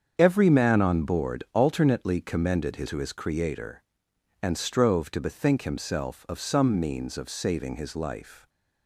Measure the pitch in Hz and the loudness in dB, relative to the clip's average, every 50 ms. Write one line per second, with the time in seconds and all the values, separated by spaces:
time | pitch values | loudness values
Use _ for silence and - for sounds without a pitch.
0 | _ _ _ - 170 185 180 208 202 180 151 135 120 120 113 107 98 90 87 82 | _ _ _ 4 4 4 6 6 6 6 8 6 6 6 4 4 4 4 2 0
1 | 76 - 90 82 69 64 62 64 - _ _ 107 127 160 - - 160 139 123 - | 0 0 -2 -2 -2 -4 -6 -8 -12 _ _ 2 2 2 4 4 4 4 2 2
2 | _ 92 90 85 - - - 85 85 90 90 87 73 69 62 - 71 - - 71 | _ -2 -2 -2 -2 -4 -2 -2 0 0 0 0 -2 -4 -6 -6 -8 -6 -6 -6
3 | 69 65 - - - 90 78 80 85 80 67 53 57 55 57 - _ _ _ _ | -6 -8 -10 -8 -6 -4 -2 -2 -2 -4 -4 -8 -12 -14 -16 -18 _ _ _ _
4 | _ _ _ _ _ _ _ _ - 92 85 - - - - 127 123 113 95 85 | _ _ _ _ _ _ _ _ -4 -4 -4 -2 -4 -4 2 2 4 4 4 2
5 | 78 - - 87 - 85 - - - 143 139 127 - 85 71 69 - - 92 76 | -2 -4 -8 -6 -6 -6 -8 -2 0 0 0 0 -2 -6 -6 -6 -6 -6 -6 -4
6 | 69 64 - - _ - 87 - - - - 143 139 131 107 90 82 76 69 64 | -4 -6 -10 -12 _ -12 -10 -10 -6 -2 0 2 2 2 2 0 -2 -2 -4 -6
7 | 64 64 - - 67 - - - - 101 87 76 - 65 64 64 76 69 - 80 | -8 -8 -10 -10 -12 -10 -12 -6 -4 -4 -4 -4 -6 -8 -8 -10 -10 -10 -8 -8
8 | 78 71 60 52 - - - - _ _ _ _ _ _ _ _ _ | -8 -8 -8 -12 -14 -20 -20 -20 _ _ _ _ _ _ _ _ _